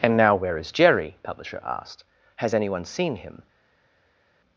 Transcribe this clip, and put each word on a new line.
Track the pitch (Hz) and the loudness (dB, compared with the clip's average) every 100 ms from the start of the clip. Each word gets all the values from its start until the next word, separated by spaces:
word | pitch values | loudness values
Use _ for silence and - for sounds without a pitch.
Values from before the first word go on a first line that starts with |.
"And | 120 113 | 4 4
now, | 110 | 4
where | 101 92 80 | 4 0 -4
is | - | -6
Jerry?" | - 170 117 76 - | 2 4 4 -2 -10
publisher | - - 80 - | -14 -12 -12 -12
asked. | - 62 - - _ _ _ - | -8 -10 -10 -20 _ _ _ -6
"Has | 117 | 0
anyone | 107 104 92 85 | 0 0 -4 -6
seen | - 180 104 | -4 -4 -4
him?" | 80 - _ _ _ _ _ _ _ _ _ _ _ | -12 -20 _ _ _ _ _ _ _ _ _ _ _